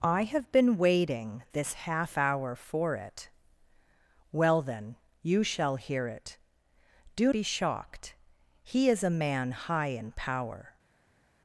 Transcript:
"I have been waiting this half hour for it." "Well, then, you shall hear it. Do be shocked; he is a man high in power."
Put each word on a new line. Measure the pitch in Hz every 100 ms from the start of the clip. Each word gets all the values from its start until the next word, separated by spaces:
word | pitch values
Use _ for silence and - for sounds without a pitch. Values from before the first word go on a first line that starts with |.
"I | 165 180
have | 220 302 247
been | 262 247 202
waiting | 180 180 165 120 110 110 -
this | 147 143
half | - - 160 - -
hour | 139 139 131 123
for | - 156 165 113
it." | 101 - - _ _ _ _ _ _ _ _ _ _
"Well, | 151 165 165
then, | 135 113 104 120 _ _
you | 160 196
shall | 214 - 147 135
hear | - 131 120
it. | 110 - - _ _ _ _ _ _ - -
Do | 247
be | 220
shocked; | 202 - 170 113 - - - - _ _ _ _
he | - 254 262
is | 214
a | 185
man | 165 147 135 127
high | 123 - 165 143
in | 120 110
power." | - - 131 120 - - _ _ _ _ _ _ _